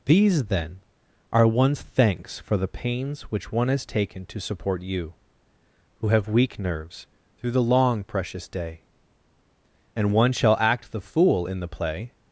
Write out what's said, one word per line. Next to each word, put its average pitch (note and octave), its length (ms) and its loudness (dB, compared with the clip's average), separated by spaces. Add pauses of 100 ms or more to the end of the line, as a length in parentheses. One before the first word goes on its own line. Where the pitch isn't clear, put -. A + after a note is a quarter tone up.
"These, F#3 400 4
then, F2 380 -4 (480)
are A#2 140 6
one's B2+ 380 2
thanks - 580 0
for - 180 -2
the F#2+ 120 -2
pains B2+ 540 -6
which - 280 -6
one A#2 160 0
has C3 180 0
taken G2+ 420 -4
to - 120 -10
support F#2+ 420 -4
you, F2+ 360 -4 (760)
who A2 140 -4
have G#2+ 200 2
weak A#2 280 2
nerves, E2 500 -6 (300)
through A#2+ 140 -4
the B2 120 2
long B2 400 2
precious F#2+ 440 -6
day. E2 360 -8 (1120)
And G#2 180 0
one A#2 200 4
shall A2 240 4
act A2 340 0
the G#2+ 100 -6
fool G#2+ 460 2
in F#2 140 -6
the F2 60 -6
play. E2+ 460 -6 (180)